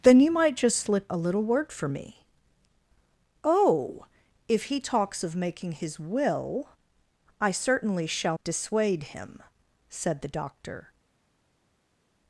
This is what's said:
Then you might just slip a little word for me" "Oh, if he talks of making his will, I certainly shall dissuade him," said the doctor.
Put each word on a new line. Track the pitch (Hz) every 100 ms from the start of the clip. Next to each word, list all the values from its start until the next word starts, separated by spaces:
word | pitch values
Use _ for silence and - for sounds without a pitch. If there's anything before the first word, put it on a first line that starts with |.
Then | 254 254
you | 294
might | 330 320
just | 254 240 -
slip | - 202 -
a | 175
little | 170 196
word | 214 240 -
for | - -
me" | 139 - - _ _ _ _ _ _ _ _ _ _ _ _
"Oh, | - 339 403 156 127 - - _ _ _ -
if | 220 -
he | 285
talks | - 233 196 -
of | 175 170
making | 175 - -
his | 156 160 151
will, | 156 233 269 139 131 196 - _ _ _ _ _ _ _
I | 208
certainly | 180 - 254 214 185 160
shall | - 175 160
dissuade | - 160 - 220 214 175
him," | 139 - 101 - - _ _ _ _
said | - 180 147
the | 147
doctor. | 156 143 _ - - - _ _ _ _ _ _ _ _ _ _ _ _ _